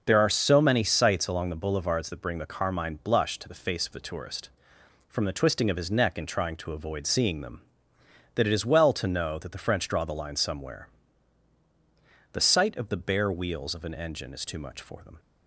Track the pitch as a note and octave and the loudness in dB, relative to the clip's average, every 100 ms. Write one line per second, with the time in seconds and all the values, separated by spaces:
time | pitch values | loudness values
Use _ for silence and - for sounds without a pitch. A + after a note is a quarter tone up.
0 | - G#2+ G#2+ - - C#3+ D3 B2 G#2 - | 6 6 6 2 6 6 8 4 2 4
1 | A#2 F#2 - F2 F2+ E2 G2 G2 F2 E2 | 4 4 0 -2 -2 -2 -2 0 0 -2
2 | D#2+ E2 F2+ E2+ D2+ - F#2+ F#2 E2 D2+ | -4 -6 -6 -6 -8 -2 -2 0 -4 -6
3 | - A2+ D#2 - - - - F2 - - | 2 2 2 -6 -12 -8 -6 -4 -6 -8
4 | - E2 A#1+ - - _ _ - - _ | -10 -10 -8 -12 -14 _ _ -20 -20 _
5 | _ - G2+ - E3 - A2 F2 E2+ A2 | _ -2 -2 2 2 4 0 0 0 2
6 | A2 - D#2 - E2+ D#2+ - D#2 D#2 D2+ | 2 0 -4 -2 -2 -4 -8 -8 -6 -6
7 | C#2+ - A2+ D2+ B1 A#1+ _ _ _ _ | -2 2 2 0 -8 -14 _ _ _ _
8 | _ - _ - G#2+ G#2+ A2+ D#3 D3+ - | _ -20 _ 0 2 2 4 6 6 4
9 | G2 F2+ E2 D#2 F2 F#2+ - G2 - F#2 | -2 0 -2 -4 -8 -6 -2 -2 0 -2
10 | D#2+ D2+ D2 C#2+ - D2 C2+ G1+ - _ | -2 -6 -6 -4 -4 -4 -8 -14 -16 _
11 | _ _ _ _ _ _ _ _ _ _ | _ _ _ _ _ _ _ _ _ _
12 | _ _ _ - - - G#3+ - A2 F#2+ | _ _ _ 0 4 4 2 -2 -4 -4
13 | - G2 G#2 F2 F2+ D#2+ D2 E2+ E2 D#2 | 0 0 0 0 -4 -4 -6 -8 -8 -6
14 | E2 D2+ C2 C2+ - D#2+ C#2 - - - | -8 -8 -10 -10 -8 -8 -10 -12 -16 -16
15 | - - _ _ | -16 -20 _ _